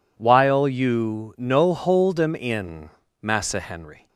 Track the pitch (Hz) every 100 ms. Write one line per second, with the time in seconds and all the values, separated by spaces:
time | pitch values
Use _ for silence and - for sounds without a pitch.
0 | _ _ 113 123 139 139 143 127 131 117
1 | 110 110 110 - 123 131 180 170 175 185
2 | 185 170 160 160 123 110 92 80 76 _
3 | _ _ 107 107 - 98 - 85 78 76
4 | _